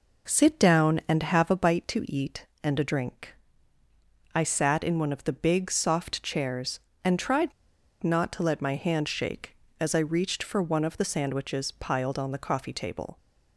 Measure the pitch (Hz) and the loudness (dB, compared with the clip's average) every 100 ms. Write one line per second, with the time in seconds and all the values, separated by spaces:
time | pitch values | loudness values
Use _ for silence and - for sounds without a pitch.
0 | _ _ - - 311 - 185 160 156 160 | _ _ -4 4 4 8 6 8 6 2
1 | - 160 151 170 165 185 175 175 - - | 2 0 4 2 4 2 2 2 -2 -6
2 | - 139 135 - - _ 151 143 143 147 | -4 -6 -6 -8 -18 _ -2 0 0 -2
3 | 123 - - - _ _ _ _ _ _ | -4 -10 -20 -20 _ _ _ _ _ _
4 | _ _ _ 165 160 - 143 156 - 165 | _ _ _ -2 -2 2 2 2 0 0
5 | 151 143 - 135 160 180 185 - 180 160 | -2 -2 -4 0 0 0 0 -2 0 -2
6 | - - - 165 131 127 131 - _ _ | -2 -10 -6 -4 -4 -4 -8 -10 _ _
7 | 185 180 - 269 320 _ _ _ _ _ | 0 0 0 0 0 _ _ _ _ _
8 | 160 165 180 - 165 147 139 139 175 160 | 0 0 0 -2 -2 0 -2 -2 0 0
9 | 147 - 120 - - _ _ _ 156 165 | -2 -4 -4 -6 -14 _ _ _ -2 0
10 | 156 165 190 - - 214 165 156 156 - | 0 -2 -2 -6 -4 -2 0 0 0 -2
11 | 196 156 139 135 - 139 131 - - 131 | -2 -2 -2 -4 -4 -4 -6 -8 -4 -2
12 | 127 139 135 139 - 135 - 117 92 - | -2 -4 -4 -6 -4 -4 -4 -8 -8 -8
13 | - - _ _ _ | -10 -14 _ _ _